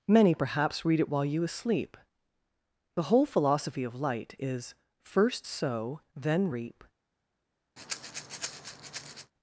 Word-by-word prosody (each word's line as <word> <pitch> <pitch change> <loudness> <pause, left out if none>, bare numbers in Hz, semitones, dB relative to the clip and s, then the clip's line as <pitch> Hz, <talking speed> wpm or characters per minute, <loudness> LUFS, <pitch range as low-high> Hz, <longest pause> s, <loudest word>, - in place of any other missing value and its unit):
Many, 205 -5 +9
perhaps, 145 +2 0
read 160 -1 +4
it - - +2
while 140 -1 +1
you 155 +4 0
asleep. 215 +7 -2 1.0
The 175 - 0
whole 245 - +6
philosophy 145 - +1
of 125 -1 -6
light 125 -5 -4
is, 130 -2 -6 0.3
first 215 +6 +2
"sow," 130 +1 -4
then 160 +6 +1
"reap." 120 -4 -8
150 Hz, 110 wpm, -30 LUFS, 135-175 Hz, 1.0 s, Many